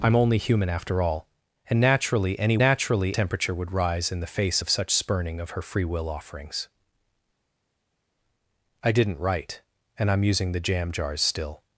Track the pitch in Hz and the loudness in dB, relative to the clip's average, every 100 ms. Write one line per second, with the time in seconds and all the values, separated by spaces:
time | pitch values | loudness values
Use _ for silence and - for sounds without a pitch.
0 | 113 120 120 113 - 110 90 85 - 92 | 6 6 4 2 2 2 2 -4 -2 0
1 | 85 80 - _ _ _ - 117 127 135 | 0 -2 -8 _ _ _ -2 4 4 4
2 | - 113 95 - 107 110 131 135 - 107 | 2 0 0 0 2 4 4 2 0 0
3 | 95 104 98 95 - 87 87 92 90 85 | 0 0 -2 -2 -4 -4 -4 0 0 0
4 | 87 90 85 - 98 - 90 - 95 - | -4 -4 -4 -2 -2 -2 -2 -4 0 -2
5 | - 95 85 82 85 - - 101 85 85 | 0 -2 -2 -6 -6 -8 -4 -2 -2 -2
6 | 80 76 - 73 73 - - _ _ _ | -4 -8 -10 -16 -10 -12 -12 _ _ _
7 | _ _ _ _ _ _ _ _ _ _ | _ _ _ _ _ _ _ _ _ _
8 | _ _ _ _ _ _ _ _ 120 110 | _ _ _ _ _ _ _ _ 2 4
9 | 107 76 90 87 - - _ _ _ - | 2 0 -2 -2 -6 -18 _ _ _ -2
10 | 104 98 101 98 92 87 82 90 87 85 | 2 4 4 2 0 -2 -2 -2 -2 -4
11 | 73 73 - - 76 76 _ | -4 -2 -4 -4 -8 -10 _